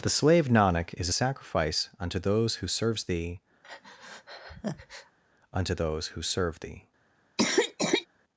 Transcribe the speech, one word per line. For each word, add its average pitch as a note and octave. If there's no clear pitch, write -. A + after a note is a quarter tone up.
The -
slave D#3
Nanak F#2+
is E2+
a F2+
sacrifice F2+
unto F2+
those G#2+
who F#2
serves A2
Thee, F2
unto F#2
those D#2+
who E2
serve E2+
Thee. -